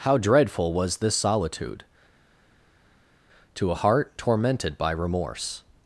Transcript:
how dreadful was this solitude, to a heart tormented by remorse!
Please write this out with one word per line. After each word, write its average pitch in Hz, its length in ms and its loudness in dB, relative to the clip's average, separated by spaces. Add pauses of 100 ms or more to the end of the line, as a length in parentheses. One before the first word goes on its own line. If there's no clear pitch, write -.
how 139 160 2
dreadful 101 560 2
was 90 240 0
this 110 180 0
solitude, 101 680 -2 (1700)
to 95 160 0
a 85 40 0
heart 107 460 0
tormented 113 580 0
by 82 140 -2
remorse! 85 720 -4 (240)